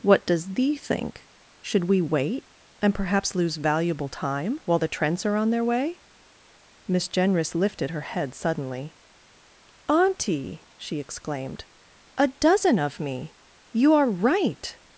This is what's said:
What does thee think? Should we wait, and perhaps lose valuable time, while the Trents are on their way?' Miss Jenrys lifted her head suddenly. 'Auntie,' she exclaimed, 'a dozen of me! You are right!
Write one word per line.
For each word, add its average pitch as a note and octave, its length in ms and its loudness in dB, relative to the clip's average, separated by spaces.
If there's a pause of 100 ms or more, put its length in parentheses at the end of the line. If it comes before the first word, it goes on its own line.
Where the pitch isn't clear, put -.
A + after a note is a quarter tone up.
What G3 240 6
does F3 280 -2
thee C4 240 0
think? - 500 -6 (340)
Should G3 220 0
we F#3 180 4
wait, D#3+ 460 -2 (340)
and G3+ 140 2
perhaps G3 400 -2
lose E3+ 220 0
valuable D#3 520 -2
time, D3 580 -4
while E3+ 140 2
the E3 80 0
Trents D#3+ 380 -2
are G#3 100 0
on A3 160 0
their A#3 140 0
way?' C4 340 -2 (880)
Miss F3+ 220 -2
Jenrys F3+ 440 0
lifted E3 380 -2
her E3 100 -6
head C#3 320 -6
suddenly. C#3 600 -6 (920)
'Auntie,' D4+ 760 0 (120)
she - 240 -6
exclaimed, - 640 -8 (520)
'a C#4 120 4 (100)
dozen D#4 400 6
of D3 220 -2
me! C#3 340 -6 (380)
You C4+ 200 6
are C#4+ 160 4
right! A3 680 0 (180)